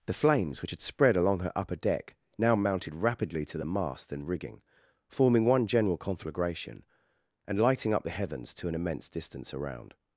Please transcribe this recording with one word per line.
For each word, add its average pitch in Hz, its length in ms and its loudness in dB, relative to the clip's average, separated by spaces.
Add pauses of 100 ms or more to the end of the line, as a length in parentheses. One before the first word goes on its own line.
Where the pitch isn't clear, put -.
The - 60 -2
flames 113 500 2
which - 100 -6
had - 120 -10
spread 123 340 4
along 90 240 4
her 90 160 -2
upper 92 200 -2
deck, - 400 -2 (220)
now 117 160 4
mounted 98 400 0
rapidly 85 520 -2
to 80 120 -8
the 76 80 -4
mast 82 460 -4
and 71 160 -8
rigging, 71 340 -6 (460)
forming 120 360 4
one 123 220 4
general 104 320 2
conflagration, 85 880 -6 (640)
and 98 140 -2
lighting 117 340 2
up - 100 0
the 87 60 -4
heavens 73 460 -6
to 90 120 -6
an 82 60 -2
immense 82 340 -4
distance - 460 -8
around. 65 400 -8 (220)